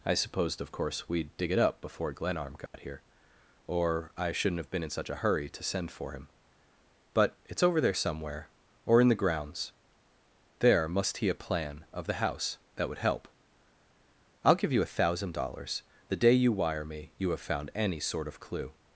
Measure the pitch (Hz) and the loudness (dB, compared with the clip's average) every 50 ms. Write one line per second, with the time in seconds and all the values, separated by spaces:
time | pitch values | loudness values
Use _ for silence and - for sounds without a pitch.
0 | _ 95 92 - - - - 95 87 80 - - 80 - - - 80 76 - - | _ 0 0 0 -2 -4 -2 -2 -2 -2 -2 -6 -8 -10 -6 -6 -4 -4 -4 -8
1 | - - 85 85 78 73 _ - 90 82 90 110 113 - - _ - - - - | -6 -2 -2 -2 -2 -4 _ -6 -2 0 2 2 2 2 0 _ -14 -14 -8 -6
2 | 85 76 69 - 80 90 87 80 71 67 71 - - - - - - 71 71 - | -6 -6 -4 -4 -4 -2 -2 -4 -6 -8 -10 -12 -14 -14 -14 -12 -12 -12 -12 -12
3 | _ _ _ _ _ _ _ _ _ _ _ _ _ - 85 87 85 85 82 82 | _ _ _ _ _ _ _ _ _ _ _ _ _ -4 0 0 2 2 0 -2
4 | 80 82 _ - 90 87 82 - - 98 87 85 78 - - 87 82 78 - - | -4 -8 _ -4 -4 -2 -2 0 0 0 0 -2 -4 -4 -4 -4 -4 -4 -6 -6
5 | 78 - 76 - - 107 95 78 73 71 - - - - - 95 87 82 - - | -6 -6 -6 -2 0 0 0 0 -2 -6 -10 -8 -8 -4 -4 -4 -6 -6 -8 -10
6 | 69 69 73 69 73 - _ _ _ _ _ _ _ _ _ _ _ _ _ _ | -10 -8 -8 -12 -14 -16 _ _ _ _ _ _ _ _ _ _ _ _ _ _
7 | _ _ _ 110 107 - - _ _ - 107 - 180 180 170 160 135 104 92 - | _ _ _ 4 4 4 2 _ _ -10 0 2 2 4 4 4 2 2 0 0
8 | - 90 78 78 78 76 71 73 - - _ _ _ _ _ _ _ - 117 120 | -2 -2 -2 -2 -6 -6 -6 -8 -10 -12 _ _ _ _ _ _ _ 6 8 8
9 | 123 123 113 101 101 90 82 78 73 76 85 - - - _ _ _ _ _ _ | 8 8 6 6 4 2 2 0 -4 -6 -8 -8 -10 -10 _ _ _ _ _ _
10 | _ _ _ _ _ _ _ _ _ _ _ _ - 127 107 85 80 80 87 98 | _ _ _ _ _ _ _ _ _ _ _ _ 6 6 6 6 4 2 0 0
11 | 98 - - - 104 95 87 - - - 95 85 78 73 73 76 - _ - 87 | 0 0 -2 0 0 0 0 -2 -2 -2 -2 -2 -2 -4 -8 -12 -16 _ -10 -6
12 | 85 - 95 90 113 90 - - - - - - _ _ _ - - - - - | -4 -4 -2 0 -2 -2 -2 -4 -6 -8 -8 -10 _ _ _ -4 -4 -4 -4 0
13 | 113 110 69 - - - _ _ _ _ _ _ _ _ _ _ _ _ _ _ | 0 0 0 0 -8 -18 _ _ _ _ _ _ _ _ _ _ _ _ _ _
14 | _ _ _ _ _ _ _ _ - 117 170 185 - 156 135 110 85 - - - | _ _ _ _ _ _ _ _ 4 4 4 4 2 2 2 2 2 0 0 0
15 | 95 85 87 85 98 92 80 78 65 64 - - - - - - - _ _ _ | 2 2 2 -2 -4 -6 -4 -4 -4 -4 -6 -10 -10 -8 -10 -10 -12 _ _ _
16 | _ _ 95 85 117 117 127 127 123 123 110 95 87 80 78 78 76 78 78 76 | _ _ -2 4 6 6 6 6 4 4 2 2 0 0 0 -2 -4 -6 -8 -10
17 | 76 - _ _ 95 90 82 78 - - 82 73 76 - - 104 110 101 85 76 | -10 -14 _ _ 0 0 0 -2 -2 -4 -4 -4 -4 -6 -4 -2 -2 -2 -2 -2
18 | - - - 82 76 76 - - - - 87 82 71 - - _ _ _ _ | -6 -4 -4 -4 -6 -6 -10 -12 -10 -8 -6 -6 -6 -8 -10 _ _ _ _